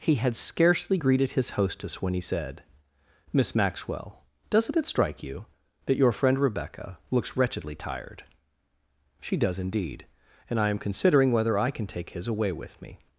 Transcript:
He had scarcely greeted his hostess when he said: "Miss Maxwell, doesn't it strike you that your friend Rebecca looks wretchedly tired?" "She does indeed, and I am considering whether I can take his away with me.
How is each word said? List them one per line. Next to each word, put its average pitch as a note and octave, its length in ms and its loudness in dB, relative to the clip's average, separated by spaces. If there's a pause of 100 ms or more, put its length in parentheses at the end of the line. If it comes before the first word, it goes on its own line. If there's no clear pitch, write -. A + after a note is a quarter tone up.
He D#3 140 2
had B2 200 0
scarcely - 600 2
greeted C3+ 360 2
his - 200 0
hostess - 500 -2
when F2+ 120 0
he F2+ 80 0
said: D2 420 -4 (720)
"Miss C3 200 2
Maxwell, - 680 -2 (260)
doesn't A3 280 2
it D4+ 100 0
strike - 340 0
you C#3 240 -8 (420)
that C#3 100 2
your B2 160 4
friend C3 260 2
Rebecca G#2 580 -4 (140)
looks B2 240 0
wretchedly D#2 400 -2
tired?" - 480 -10 (960)
"She - 160 -4
does F#2+ 240 0
indeed, F#2 460 -4 (440)
and A#2 80 0
I G#2+ 120 4
am G#2 100 0
considering C3+ 540 4
whether A2+ 240 2
I A#2 120 2
can A2 160 -6
take - 260 -8
his F#2 160 -6
away G#2 260 0
with C2+ 280 -10
me. F#2+ 180 -16 (180)